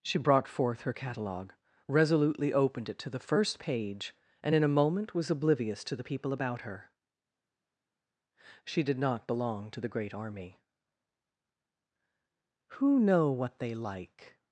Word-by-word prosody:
She -, -, 0 dB
brought 135 Hz, -3 st, +5 dB
forth 120 Hz, -4 st, -1 dB
her 125 Hz, -, -3 dB
catalogue, 105 Hz, -8 st, -7 dB, 0.3 s
resolutely 150 Hz, -1 st, +4 dB
opened 135 Hz, -4 st, +1 dB
it -, -, -8 dB
to -, -, -7 dB
the 130 Hz, -, -6 dB
first 210 Hz, +8 st, +1 dB
page 105 Hz, -, -5 dB, 0.3 s
and 155 Hz, +1 st, +3 dB
in 155 Hz, -1 st, +6 dB
a -, -, +4 dB
moment 150 Hz, +9 st, +2 dB
was 170 Hz, -1 st, -2 dB
oblivious 140 Hz, -9 st, +1 dB
to 140 Hz, -, -5 dB
the 125 Hz, -, -9 dB
people 135 Hz, +1 st, -5 dB
about 125 Hz, -3 st, -3 dB
her. 100 Hz, -2 st, -12 dB, 1.7 s
She 165 Hz, -, 0 dB
did 140 Hz, -3 st, -1 dB
not 130 Hz, -5 st, -1 dB
belong 115 Hz, -3 st, -3 dB
to 115 Hz, -, -10 dB
the 120 Hz, -, -4 dB
great 110 Hz, -4 st, -5 dB
army 100 Hz, -3 st, -11 dB, 2.2 s
"who 275 Hz, 0 st, +5 dB
know 185 Hz, -, +5 dB
what 125 Hz, -2 st, -4 dB
they 120 Hz, -2 st, -5 dB
like." 100 Hz, -6 st, -10 dB
130 Hz, 150 wpm, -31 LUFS, 110-150 Hz, 2.2 s, in